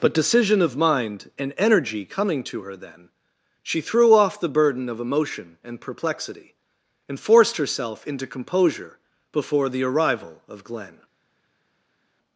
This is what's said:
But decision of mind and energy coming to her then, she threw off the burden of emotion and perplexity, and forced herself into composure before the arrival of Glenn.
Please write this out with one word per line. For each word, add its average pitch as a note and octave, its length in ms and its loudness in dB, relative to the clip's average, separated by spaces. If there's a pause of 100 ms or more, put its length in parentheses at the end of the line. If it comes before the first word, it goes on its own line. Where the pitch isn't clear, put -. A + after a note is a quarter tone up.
But D3 140 2
decision G3+ 480 2
of C3 120 -2
mind B2+ 640 -2
and C#3 220 -6
energy C#3 460 2
coming F3 400 -4
to A2 180 -8
her G2 120 -12
then, F2 360 -18 (520)
she E3 200 -4
threw A3+ 320 6
off G#3 260 4
the E3+ 80 -2
burden C3+ 400 0
of A#2 100 -8
emotion A#2+ 640 -4
and A#2+ 200 -14
perplexity, A#2+ 720 -8 (560)
and C#3 100 -8
forced A3 380 4
herself C3 500 -6
into C3+ 180 -6
composure C3 720 -2 (360)
before C#3+ 340 0
the C3 160 -2
arrival B2+ 640 -2
of G#2 160 -16
Glenn. G2 360 -14 (1400)